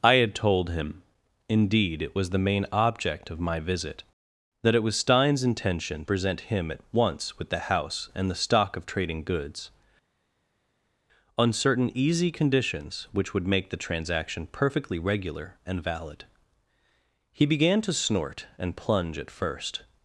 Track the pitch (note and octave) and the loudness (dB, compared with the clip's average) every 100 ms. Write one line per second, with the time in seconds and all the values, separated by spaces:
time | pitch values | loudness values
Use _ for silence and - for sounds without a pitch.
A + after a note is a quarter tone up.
0 | A#2 B2+ A2+ - G#2+ F#2 E2+ E2 D2+ D#2+ | 6 6 4 2 4 4 2 -2 -4 -8
1 | _ _ _ _ - A2 G#2 A2 F#2+ D#2 | _ _ _ _ 0 2 4 4 2 -2
2 | D#2+ G2 F2+ F#2+ F#2+ G2+ G2 G#2 A#2 A2+ | -2 -2 0 2 2 0 0 2 2 0
3 | - D2 - E2 E2+ E2 D#2+ F2+ D#2+ - | -4 -4 -8 -4 -2 -2 -2 -4 -4 -10
4 | - _ _ _ _ _ A2+ A#2 A2 G#2+ | -18 _ _ _ _ _ 2 4 2 0
5 | - B2+ C#3+ C#3+ B2+ A2 G2 E2+ - D2+ | 4 4 4 4 2 2 0 -2 -4 -8
6 | D#2 G2 F#2+ E2+ - G#2 D#2+ - _ A2+ | -2 0 0 -4 -2 -2 -2 -6 _ 2
7 | A2 D#2 - - - E2+ - F2+ C#2+ - | 2 0 -10 -10 -6 -6 0 -2 -2 -8
8 | - F#2+ F#2+ F2 - A2+ G2 - - - | -8 -2 -2 -2 2 2 2 -4 -6 -4
9 | F2 D#2+ D#2 E2+ D2 - - _ _ _ | -4 -4 -4 -4 -4 -12 -16 _ _ _
10 | _ _ _ _ _ _ _ _ _ _ | _ _ _ _ _ _ _ _ _ _
11 | _ _ _ - A#2 A2 C#3 A#2+ B2+ B2+ | _ _ _ 2 2 4 2 2 0 0
12 | C#3+ E3+ F3 - D3 C3 - D2 D2 - | 0 2 0 0 2 2 0 -6 -8 -12
13 | - G2+ F#2+ G2 F2+ G2 F#2 F2+ - E2 | -4 -4 -2 -2 2 0 0 -10 -4 -4
14 | D#2+ E2 D#2 - D#2+ - C#3 D3+ - F2 | -2 -4 -4 -8 -10 -2 -2 -2 -4 -4
15 | F2 G#2 F#2 D2+ E2 - - F#2 E2 E2 | -2 -2 -4 -8 -12 -14 -6 -4 -4 -6
16 | D#2+ D2 - _ _ _ _ _ _ _ | -8 -14 -20 _ _ _ _ _ _ _
17 | _ _ _ - D3 D3+ D#3+ G#3 G#3+ D#3 | _ _ _ 0 2 4 4 2 0 -4
18 | - G2+ C#2+ - - - F2+ - - G#2 | 0 0 -2 -10 -18 -6 -6 -4 0 0
19 | E2+ D#2 - - E2+ C2+ - - - _ | 0 -6 -10 -6 -6 -6 -10 -12 -16 _